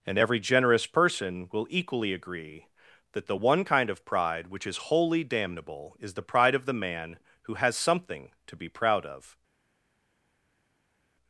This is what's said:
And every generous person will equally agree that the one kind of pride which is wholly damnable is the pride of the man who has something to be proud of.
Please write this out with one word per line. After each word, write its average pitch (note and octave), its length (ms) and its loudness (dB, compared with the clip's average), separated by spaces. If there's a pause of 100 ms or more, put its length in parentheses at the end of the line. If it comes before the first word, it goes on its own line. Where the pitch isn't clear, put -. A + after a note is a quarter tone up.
And G2 120 -2
every A2+ 220 4
generous A#2+ 480 4
person F#2 640 0
will A2 180 -4
equally C3 440 -2
agree E2 540 -10 (460)
that G2+ 140 -6
the G#2 80 0
one B2+ 320 2
kind C3 260 2
of - 160 -6
pride E2+ 420 -2
which F#2+ 200 -10
is F#2 100 -6
wholly E3 460 0
damnable E2+ 760 -6
is G2 140 -12
the G2+ 80 -8
pride B2+ 340 4
of C3 100 -4
the C3 80 -2
man E2+ 460 -6 (240)
who A2+ 120 -8
has B2 220 0
something B2 540 -2 (160)
to - 80 -18
be E2+ 120 -12
proud G#2+ 380 2
of. C#2 320 -14 (1900)